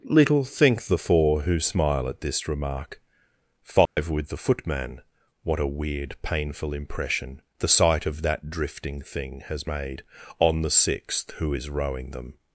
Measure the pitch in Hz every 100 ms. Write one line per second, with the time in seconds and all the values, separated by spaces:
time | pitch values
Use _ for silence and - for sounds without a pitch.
0 | - 156 143 147 131 - 143 113 - 87
1 | - 85 76 76 76 85 - 87 76 69
2 | 64 - 76 - - 73 71 67 67 -
3 | _ _ _ _ _ _ - - 87 -
4 | 82 76 71 78 - - - 69 64 64
5 | _ _ _ _ - 76 71 71 76 71
6 | 71 - - 80 73 - 76 73 71 -
7 | 71 - 67 67 _ _ - - 85 78
8 | - 76 78 78 76 80 73 - 71 71
9 | - - 67 67 - 76 80 73 67 69
10 | - - - - 85 80 78 - - 67
11 | - - - - 78 69 67 71 71 65
12 | 65 65 62 - _